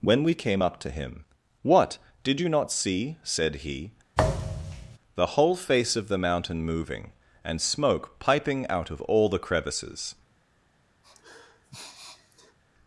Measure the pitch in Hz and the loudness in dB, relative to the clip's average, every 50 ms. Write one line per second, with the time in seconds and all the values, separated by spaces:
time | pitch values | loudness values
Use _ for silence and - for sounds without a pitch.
0 | 101 98 110 139 151 165 170 - - 120 98 98 92 87 - - - 69 67 76 | 6 6 4 6 4 2 0 0 0 0 2 4 2 2 0 -4 -10 -8 -6 -6
1 | 69 62 - - - _ _ _ _ _ _ _ - 127 170 185 - - - - | -8 -8 -10 -16 -20 _ _ _ _ _ _ _ 4 6 6 6 6 4 -2 -16
2 | - - _ _ _ 131 139 143 175 170 156 147 - - - - - 104 92 92 | -16 -20 _ _ _ -2 0 0 0 0 2 0 0 0 -4 -2 0 0 0 0
3 | 117 147 160 - - - - - 80 78 71 71 76 76 69 67 78 107 - _ | -2 -4 -8 -10 -8 -6 -2 0 0 0 -2 -4 -8 -8 -8 -8 -8 -12 -14 _
4 | _ _ _ - - - - - - - - - - - - - - - - - | _ _ _ 2 2 2 0 -4 -6 -8 -8 -8 -10 -12 -12 -14 -16 -18 -20 -20
5 | _ _ _ - 90 - - - 147 170 180 180 - - 135 123 113 - - 117 | _ _ _ 0 0 2 4 4 4 4 4 0 0 2 2 2 2 2 -2 -2
6 | 98 104 101 92 90 87 87 87 87 - 90 82 80 82 82 82 78 71 67 50 | -2 -2 -2 0 2 2 2 0 0 -4 -4 -4 -2 -2 -2 -2 -4 -4 -8 -10
7 | - - _ _ _ _ _ _ _ 82 80 82 - - - - 147 131 95 76 | -10 -16 _ _ _ _ _ _ _ -6 -4 -4 -2 -2 -2 2 2 2 2 2
8 | - - - - - - 139 151 147 151 139 135 127 - 92 87 82 - 82 - | -2 -8 -16 -4 2 2 2 2 2 -2 -2 -2 -2 -2 -2 -2 -2 -4 -8 -8
9 | - - 104 110 107 104 98 90 - - 90 82 76 - - - - - - - | -2 2 4 4 4 4 2 -2 0 0 0 0 0 -2 -6 -6 -8 -10 -12 -12
10 | - - - _ _ _ _ _ _ _ _ _ _ _ _ _ _ _ _ _ | -12 -12 -14 _ _ _ _ _ _ _ _ _ _ _ _ _ _ _ _ _
11 | _ - - - _ - - - - - _ _ _ _ - - - - - - | _ -20 -20 -20 _ -20 -20 -20 -20 -20 _ _ _ _ -20 -18 -18 -18 -18 -18
12 | - - - - _ _ _ - - _ _ _ _ _ _ _ _ | -20 -20 -20 -20 _ _ _ -20 -20 _ _ _ _ _ _ _ _